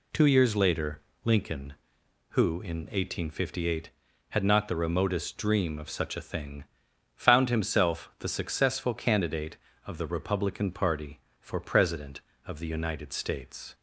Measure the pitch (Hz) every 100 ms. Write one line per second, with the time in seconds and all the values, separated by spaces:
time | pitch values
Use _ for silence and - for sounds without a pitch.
0 | _ - 147 131 127 104 98 80 76 73
1 | _ _ 113 113 90 76 69 - _ _
2 | _ _ _ - 98 85 104 82 78 104
3 | 92 - 80 - 87 - 85 82 - _
4 | _ _ _ 107 98 107 104 85 82 87
5 | 95 87 - - 104 107 87 76 76 -
6 | 80 - - 82 71 71 - _ _ _
7 | _ _ - 123 123 120 98 110 87 82
8 | - _ 92 - 90 - 135 - 127 110
9 | - 104 85 78 78 - _ _ - 80
10 | 78 82 - 101 101 - 101 - 92 76
11 | 73 71 _ _ - 90 - 110 90 80
12 | 71 69 _ _ - 78 80 80 80 76
13 | 73 - - 73 65 - - -